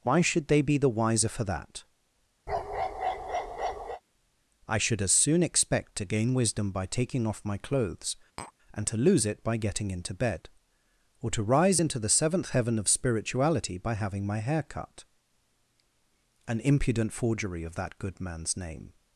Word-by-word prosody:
Why 170 - +4
should 170 -3 +2
they 150 -1 +6
be 145 0 +2
the 140 0 +4
wiser 115 -1 +2
for - - -5
that? - - -7 2.8
I - - 0
should - - +1
as 95 -2 +2
soon 160 - +7
expect 160 - +2
to 105 - -3
gain 110 +6 0
wisdom 110 -5 +1
by 95 0 -5
taking 125 +1 -2
off 105 - -6
my 100 -1 -4
clothes, 115 - -3 0.6
and 105 0 -7
to 110 - 0
lose 150 - +5
it 105 - -4
by 115 +1 -1
getting 105 -1 -3
into 90 -2 -7
bed; - - -3 0.7
or 115 - -4
to 110 - -2
rise 165 - +5
into 150 -6 +1
the 110 -1 -3
seventh 160 +3 +4
heaven 120 -4 +1
of 95 - -7
spirituality 125 - +2
by 115 +5 -4
having 100 -2 -5
my 105 +2 -3
hair 150 +6 -1
cut. - - -13 1.4
An 115 -2 -2
impudent 130 -6 +2
forgery 105 -8 -3
of 85 0 -11
that 95 -2 -8
good 95 -5 -9
man's 85 -2 -4
name! 85 -4 -12
115 Hz, 160 wpm, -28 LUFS, 100-135 Hz, 2.8 s, soon